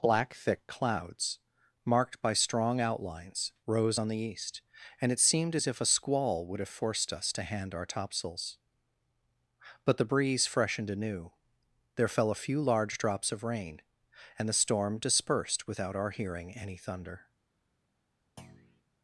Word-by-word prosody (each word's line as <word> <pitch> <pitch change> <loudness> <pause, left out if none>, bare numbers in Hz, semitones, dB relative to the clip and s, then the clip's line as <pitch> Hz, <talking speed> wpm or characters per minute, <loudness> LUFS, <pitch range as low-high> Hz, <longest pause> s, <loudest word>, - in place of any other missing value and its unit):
Black - - +3
thick - - -2
clouds, - - -2 0.5
marked 120 +1 +2
by 110 -2 +2
strong 115 +3 +3
outlines, 95 -6 -3
rose 110 +1 +2
on 110 -1 0
the 110 0 -2
east, 110 -4 -6 0.4
and 125 - +2
it 125 - -1
seemed 165 0 +6
as 150 - +1
if 125 -5 -3
a - - +1
squall 135 -12 +3
would 95 +3 -8
have 100 -1 -5
forced 110 -2 -1
us - - -1
to - - -4
hand 95 -2 -6
our - - -6
topsails; - - -5 1.3
but - - +4
the - - +2
breeze 135 -2 +3
freshened 110 -3 0
anew, 100 -4 -6 0.6
there - - +1
fell 110 - +3
a 105 - -3
few 140 +2 0
large 110 -6 +1
drops 100 -4 0
of 115 -1 -7
rain, 105 -10 -6 0.6
and 110 - -2
the 110 +1 +5
storm 105 -1 +2
dispersed - - +2
without 95 0 -5
our 100 +1 -2
hearing 90 -4 -7
any 100 -3 -11
thunder. 90 0 -11
110 Hz, 150 wpm, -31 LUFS, 100-120 Hz, 1.3 s, seemed